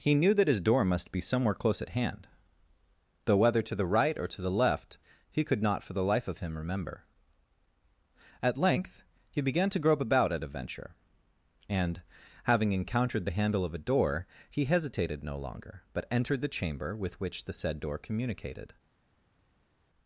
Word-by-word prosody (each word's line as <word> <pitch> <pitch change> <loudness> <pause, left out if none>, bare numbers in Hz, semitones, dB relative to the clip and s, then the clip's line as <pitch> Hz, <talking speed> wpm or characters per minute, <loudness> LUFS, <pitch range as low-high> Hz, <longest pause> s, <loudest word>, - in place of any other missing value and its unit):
He 145 0 +4
knew 175 +8 +6
that 200 -4 +4
his 130 -9 +4
door 115 +8 +5
must 90 -2 0
be 90 - -2
somewhere 125 +1 +3
close 110 +1 +1
at - - -6
hand; 120 -3 -3 1.0
though 100 - +5
whether 115 +2 +5
to - - -6
the 100 - 0
right 115 - +3
or - - -3
to - - -8
the 95 - -1
left, 95 +3 +1 0.3
he 155 - 0
could 135 -8 0
not 105 -3 +1
for - - -11
the 95 0 0
life 105 +5 +1
of 90 -3 -5
him 80 -2 -6
remember. 85 +2 -6 1.4
At 125 +1 +1
length 185 +3 +1 0.3
he 145 -3 -2
began 175 +9 +2
to 195 -1 -1
grope 155 -1 +4
about 130 -6 +4
at 85 - -2
a 80 - -5
venture; 70 -3 -9 0.7
and, 90 -3 -1 0.4
having 110 -3 +4
encountered 115 +5 0
the 100 -1 -3
handle 105 -2 +1
of 85 -2 -4
a 85 - -7
door, 75 +2 +1 0.2
he 145 - -1
hesitated 115 - 0
no 70 -1 -6
longer, 70 -3 -11
but - - -4
entered 125 +3 +1
the 145 - -2
chamber 80 +2 -4
with 95 -5 -6
which 90 -3 -4
the - - -7
said 75 -1 +1
door 75 0 -5
communicated. 110 -3 -6
105 Hz, 185 wpm, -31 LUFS, 90-130 Hz, 1.4 s, knew